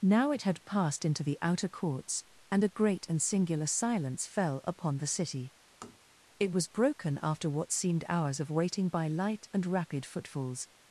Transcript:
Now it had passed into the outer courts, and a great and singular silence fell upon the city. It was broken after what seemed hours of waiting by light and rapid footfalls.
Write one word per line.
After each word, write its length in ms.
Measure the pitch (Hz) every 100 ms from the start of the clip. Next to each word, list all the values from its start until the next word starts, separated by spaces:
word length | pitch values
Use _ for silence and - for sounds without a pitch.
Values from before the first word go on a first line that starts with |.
Now 280 | 190 214 285
it 100 | 277
had 240 | 196 160
passed 400 | - 202 160 -
into 180 | 160 151
the 160 | 147 143
outer 260 | 170 175 185
courts, 560 | - 175 131 - - - - -
and 140 | 196
a 60 | 208
great 400 | - 214 190 -
and 120 | 160
singular 460 | - 202 170 156 151
silence 640 | - 233 226 135 131 -
fell 320 | - 175 135
upon 360 | - - 160 139
the 100 | 147
city. 440 | - 165 135 127 - - - - - - - - -
It 120 | 196
was 160 | 180 160
broken 520 | - 262 302 160 143
after 280 | 156 151 160
what 200 | 143 165
seemed 360 | - 185 165 -
hours 320 | 175 147 139
of 100 | 147
waiting 380 | 156 175 - 185
by 200 | 170 160
light 420 | 156 202 214 -
and 140 | 202 180
rapid 400 | 185 165 143 -
footfalls. 600 | 175 - 147 131 127 - - -